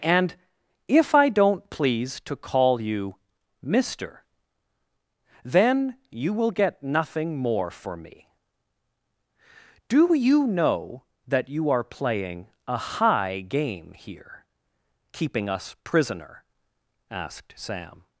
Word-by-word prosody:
"And 180 +1 +3 0.5
if 305 +3 +5
I 285 -1 +8
don't 200 -5 +3
please 130 -2 -1
to 145 - -7
call 130 -3 +2
you 105 -3 -5 0.5
Mister?" - - -2 1.2
"Then 250 - +3
you 150 - -3
will 230 +1 +1
get 195 -7 0
nothing 155 +2 -2
more 115 -9 -2
for - - -10
me." 85 0 -19 1.6
"Do 320 +8 +6
you 285 0 +4
know 165 - -1 0.2
that 130 -1 0
you 150 +1 -2
are 125 -3 +2
playing 100 -8 -5 0.2
a - - -2
high 95 -1 +1
game 100 - -4
here, - - -17 0.7
keeping 115 -10 -4
us 95 -2 -6
prisoner?" - - -2 0.7
asked - - -10
Sam. - - -10
140 Hz, 110 wpm, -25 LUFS, -, 1.6 s, I